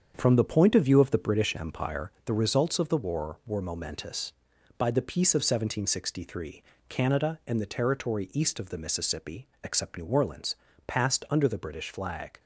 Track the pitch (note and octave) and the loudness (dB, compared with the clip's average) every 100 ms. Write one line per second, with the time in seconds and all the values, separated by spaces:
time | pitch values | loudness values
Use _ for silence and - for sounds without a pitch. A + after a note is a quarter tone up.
0 | _ - B2+ B2 - D#3 G3 A3 C3+ C#3 | _ 2 6 6 4 6 6 6 6 6
1 | C3+ - - G#2 G#2 - D#2+ - - D2 | 6 2 2 0 0 -2 -8 -6 -6 -6
2 | D#2 _ - A2 A2+ C#3 E3 - D#3+ D#3 | -8 _ -2 0 2 2 2 -2 0 -2
3 | F#2+ E2 D2+ D2+ - G#2 F2+ E2+ D#2 D2+ | -2 -4 -4 -8 -6 -4 -4 -6 -8 -10
4 | - - - _ _ _ _ _ A#2+ A#2+ | -10 -10 -12 _ _ _ _ _ 0 0
5 | - F3+ F3+ D3+ - A#2 A2 - G2 - | -2 2 4 4 0 0 -2 -2 -4 -4
6 | - - E2+ F2+ D#2 - _ _ _ - | -6 -10 -8 -8 -8 -12 _ _ _ -2
7 | C3 C#3 D#3 D#3+ - A#2 G2+ - B2 C3+ | 2 2 0 -4 -4 -2 -2 -2 -2 -2
8 | B2 G#2+ G2 C#3 D#3 - G2 E2 D#2 - | -4 -4 -4 -2 -2 -4 -8 -8 -6 -4
9 | - D#2+ - E2+ - _ - - F#2 - | -4 -6 -8 -12 -14 _ -6 -6 -4 -10
10 | E2 C3+ A#2 C#2+ - - _ _ - C3 | 0 0 0 -4 -10 -10 _ _ -4 0
11 | B2+ - - D3+ C#3 G#2 D#2+ D#2 - - | 0 -2 0 0 2 0 -8 -10 -10 -8
12 | F#2 D#2+ D2 - | -6 -6 -12 -16